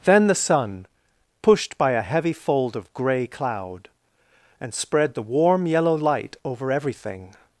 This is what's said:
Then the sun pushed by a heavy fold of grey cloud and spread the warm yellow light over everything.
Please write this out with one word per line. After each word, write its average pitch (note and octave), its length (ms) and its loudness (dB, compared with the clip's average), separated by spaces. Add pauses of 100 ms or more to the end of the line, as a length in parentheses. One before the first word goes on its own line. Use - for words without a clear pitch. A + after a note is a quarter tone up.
Then G#3 240 6
the F#3+ 80 4
sun G#2 520 -2 (540)
pushed - 360 2
by C3+ 140 4
a A#2 100 2
heavy D#3 320 -2
fold C3 420 0
of G#2+ 180 -10
grey B2+ 340 -2
cloud G2 640 -8 (680)
and A#2+ 140 -12
spread D3+ 400 -2
the B2 80 -8
warm E3 460 2
yellow E3 280 2
light D3+ 480 -4
over C3 280 -6
everything. G#2+ 580 -6 (300)